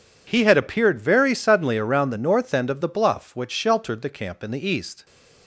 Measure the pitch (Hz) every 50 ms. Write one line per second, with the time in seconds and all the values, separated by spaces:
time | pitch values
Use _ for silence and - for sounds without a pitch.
0 | _ _ _ _ _ - - 240 226 214 190 147 - - - 214 233 208 156 110
1 | 104 151 190 247 277 269 240 - - 226 214 196 160 131 113 110 107 110 131 143
2 | 143 131 117 107 120 160 196 247 247 - - 131 123 127 143 139 165 170 170 208
3 | 220 185 - - - - _ 127 123 123 - - - 220 226 220 220 - 113 107
4 | - - - - 110 90 87 _ - 107 120 143 175 196 180 - - - - -
5 | _ _ _ _ _ _ _ _ _